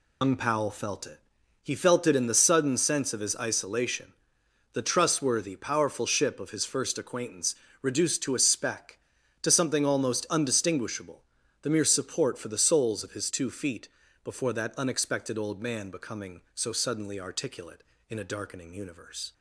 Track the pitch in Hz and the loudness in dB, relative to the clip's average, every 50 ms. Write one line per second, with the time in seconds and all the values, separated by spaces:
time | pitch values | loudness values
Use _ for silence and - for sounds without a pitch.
0 | _ _ _ _ 131 135 127 127 120 120 113 110 107 101 - - - 104 95 - | _ _ _ _ 2 2 2 2 2 0 2 2 0 -2 -4 -6 -6 -6 -6 -8
1 | - 80 78 _ _ _ _ _ _ _ _ _ _ - 139 - - 180 175 170 | -10 -16 -16 _ _ _ _ _ _ _ _ _ _ -6 -4 4 6 6 6 8
2 | 170 160 143 135 123 117 110 - - - 170 165 151 143 127 117 - - 151 147 | 6 4 4 4 2 4 4 6 6 8 6 6 6 4 2 2 2 2 2 0
3 | 127 - - 104 104 101 - - 120 113 110 - - 95 104 120 127 117 - - | 0 -2 -4 -4 -4 -4 -4 -4 -2 -2 -2 -2 -2 -2 -2 -2 -2 -2 -4 -8
4 | - - _ _ _ _ _ _ _ _ _ _ _ _ _ 127 - - - 185 | -10 -16 _ _ _ _ _ _ _ _ _ _ _ _ _ -4 -2 2 2 4
5 | 170 151 - - 139 131 120 110 98 101 92 - - - 143 151 147 131 - - | 4 4 2 2 2 0 0 0 -2 -6 -12 -10 -6 -2 2 2 2 0 0 -2
6 | 117 - - - 147 120 - - 98 - - 98 - - - 135 123 - - - | -2 0 2 2 2 0 0 -6 -12 -10 -6 -6 -6 -4 -2 -4 -2 -2 -4 -6
7 | - - - 123 123 113 92 90 - - - - - _ - _ - 135 123 147 | -6 -8 -8 -8 -8 -8 -10 -6 -6 -6 -6 -6 -18 _ -18 _ -4 0 2 4
8 | 180 151 - - - 143 131 113 - - - - - 131 104 - - - - _ | 2 2 2 -2 -2 -2 2 4 4 4 4 2 -2 -4 -4 -6 -12 -20 -20 _
9 | _ _ _ _ _ _ _ _ - 170 - - 175 151 151 147 143 143 143 135 | _ _ _ _ _ _ _ _ 2 4 4 4 4 4 2 2 4 4 2 2
10 | 135 127 120 - - - 180 165 151 131 - - - 170 165 139 113 98 - - | 2 2 0 -2 -2 0 2 2 2 4 2 2 2 2 0 0 -2 -4 -6 -8
11 | 90 87 82 - _ _ _ _ _ _ _ _ - 143 156 160 143 - - 147 | -10 -14 -20 -20 _ _ _ _ _ _ _ _ -2 2 2 4 4 4 4 2
12 | 135 - - - 156 123 110 - - 110 107 104 - - 170 151 127 113 104 95 | 0 -2 0 2 2 2 2 -2 -10 -6 -2 0 2 4 4 4 4 2 0 -4
13 | - - - 107 - - - - 139 120 - - - 147 117 95 - - _ _ | -6 -10 -8 -6 -4 -4 -2 -2 -2 -4 -4 -4 -4 -4 -4 -6 -12 -18 _ _
14 | _ _ _ _ _ 127 - - 135 123 110 113 110 120 - - 135 131 - - | _ _ _ _ _ -12 -8 -4 -2 -2 -2 -2 -4 -4 -4 -4 -4 -2 -2 -2
15 | - - 127 104 - - 113 110 107 104 101 95 113 120 117 110 101 98 92 92 | -2 -2 -4 -6 -4 -6 -6 -4 -4 -6 -6 -6 -6 -6 -6 -6 -8 -10 -12 -14
16 | - - 113 104 98 92 90 85 _ _ _ - - 120 110 - - 131 117 107 | -12 -10 -10 -10 -10 -12 -14 -18 _ _ _ -6 -6 -4 -2 -2 -2 -2 -2 -4
17 | 104 101 101 98 90 92 - - - 131 - - 87 82 80 - _ _ _ _ | -6 -8 -8 -8 -8 -8 -8 -8 -8 -8 -10 -12 -14 -14 -18 -20 _ _ _ _
18 | _ _ 113 107 101 92 104 104 98 - - 92 85 82 87 101 101 90 82 85 | _ _ -8 -8 -6 -6 -6 -8 -8 -10 -12 -16 -16 -14 -12 -10 -12 -12 -12 -18
19 | - - - - - - _ _ | -20 -16 -12 -12 -12 -12 _ _